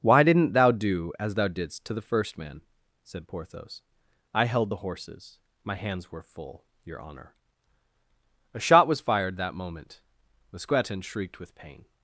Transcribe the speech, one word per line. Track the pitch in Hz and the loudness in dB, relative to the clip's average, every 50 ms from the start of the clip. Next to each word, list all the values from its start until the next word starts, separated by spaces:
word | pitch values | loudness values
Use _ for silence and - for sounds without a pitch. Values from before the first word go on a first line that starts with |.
"Why | - 110 120 139 147 | 8 8 8 8 8
didn't | 165 165 175 165 139 95 | 8 6 6 4 4 4
thou | 131 127 127 | 6 6 6
do | 120 104 107 101 95 87 82 85 - - | 4 4 0 0 0 0 -2 -6 -6 -6
as | 107 107 98 | -6 -4 -2
thou | 110 101 | 0 -2
didst | 98 85 92 87 78 - - _ | -2 -2 -4 -8 -8 -10 -16 _
to | - 110 | -8 -8
the | 110 | -8
first | - _ 120 110 104 - - | -6 _ -2 -2 -2 -2 -8
man?" | - 78 76 69 - _ _ _ _ _ _ _ _ _ | -12 -12 -12 -14 -16 _ _ _ _ _ _ _ _ _
said | - - 87 82 | -14 -14 -14 -12
Porthos. | _ - 85 80 - - 82 78 - - - _ _ _ _ _ _ _ _ _ _ - | _ -12 -12 -10 -10 -14 -16 -16 -16 -18 -20 _ _ _ _ _ _ _ _ _ _ -2
"I | 107 120 | -2 0
held | 120 120 123 110 101 | 0 0 0 0 -2
the | 104 | -4
horses, | - - 92 87 - - - 82 - - - - _ _ _ _ _ _ | -6 -6 -8 -8 -8 -12 -16 -16 -18 -18 -20 -20 _ _ _ _ _ _
my | 104 98 | -10 -8
hands | 92 104 107 95 90 87 - | -6 -6 -6 -6 -8 -10 -12
were | - 82 | -14 -16
full, | - _ _ 85 78 67 - - _ _ _ _ _ | -16 _ _ -14 -14 -14 -14 -18 _ _ _ _ _
your | 85 78 - | -14 -14 -12
honor." | 64 78 73 64 - - _ _ _ _ _ _ _ _ _ _ _ _ _ _ _ _ _ _ _ _ _ _ _ _ _ | -14 -16 -16 -18 -20 -20 _ _ _ _ _ _ _ _ _ _ _ _ _ _ _ _ _ _ _ _ _ _ _ _ _
A | 120 | -8
shot | - - 165 170 156 | 4 8 8 8 8
was | 139 156 - | 6 0 -2
fired | - - 110 101 95 95 92 | 0 0 0 2 0 -2 -4
that | 90 92 92 - | -6 -8 -8 -6
moment; | 90 92 87 85 80 - _ - _ _ _ _ _ _ _ _ _ _ _ | -8 -10 -10 -10 -12 -16 _ -20 _ _ _ _ _ _ _ _ _ _ _
Mousqueton | - 87 - - 143 131 117 - 104 95 | -16 -16 -4 0 0 0 0 -2 -6 -8
shrieked | 92 - - 110 98 90 - - | -8 -8 -6 -8 -8 -8 -10 -18
with | 92 - _ | -18 -18 _
pain. | - - 78 69 - - _ _ _ | -20 -20 -20 -20 -20 -20 _ _ _